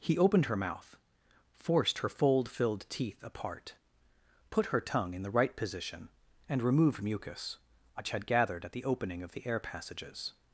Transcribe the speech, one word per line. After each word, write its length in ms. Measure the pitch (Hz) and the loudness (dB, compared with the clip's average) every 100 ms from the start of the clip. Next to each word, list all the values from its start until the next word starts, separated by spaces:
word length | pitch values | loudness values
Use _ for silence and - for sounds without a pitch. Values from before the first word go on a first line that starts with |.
He 140 | - 170 | 0 4
opened 300 | 190 196 143 | 6 6 2
her 80 | |
mouth, 420 | 104 95 90 - - _ _ _ _ _ | 0 -2 -6 -12 -20 _ _ _ _ _
forced 460 | _ - 165 - - | _ 2 2 2 0
her 100 | 107 | -4
fold 400 | - 143 131 117 | 2 4 4 2
filled 380 | - 120 104 - | 0 0 0 -6
teeth 340 | - 120 - | -6 -6 -6
apart, 520 | 113 - 98 - - - _ _ _ _ _ _ _ | -14 -8 -8 -8 -14 -20 _ _ _ _ _ _ _
put 160 | - 208 | -2 2
her 140 | 123 | 0
tongue 320 | - 131 90 | 2 -2 0
in 80 | 90 | -4
the 80 | 98 | 0
right 260 | 113 135 | 2 2
position, 540 | - 107 92 - 90 90 _ _ _ - | 0 -6 -4 -8 -10 -16 _ _ _ -6
and 140 | 135 | 0
removed 400 | 120 139 160 120 | 2 6 4 2
mucus, 560 | 104 107 - - - - _ _ _ - | -4 -4 -6 -10 -12 -12 _ _ _ -10
which 140 | 101 | -6
had 160 | 107 - | -6 2
gathered 380 | 120 117 87 | 2 2 -2
at 80 | 87 | -8
the 120 | 123 135 | -6 -2
opening 360 | 127 98 87 | -2 -2 -6
of 100 | 90 | -8
the 140 | - 123 | -8 -4
air 140 | 113 | -4
passages. 720 | - - - - - - - _ _ | -6 -12 -12 -12 -12 -12 -12 _ _